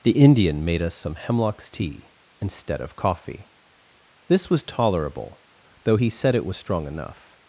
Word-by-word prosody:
The 115 - +6
Indian 105 - +7
made 85 0 0
us 85 0 -3
some 75 - -7
hemlocks 110 +2 -2
tea - - -8 0.3
instead - - -5
of - - -11
coffee. - - -4 0.8
This 180 +1 +3
was 170 -5 +2
tolerable, 90 - -2 0.4
though 110 -1 +4
he 120 +1 +2
said 120 +3 +1
it 115 - -1
was 95 - -5
strong 85 -7 -4
enough. 75 +2 -13
110 Hz, 160 wpm, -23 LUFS, 85-120 Hz, 0.8 s, Indian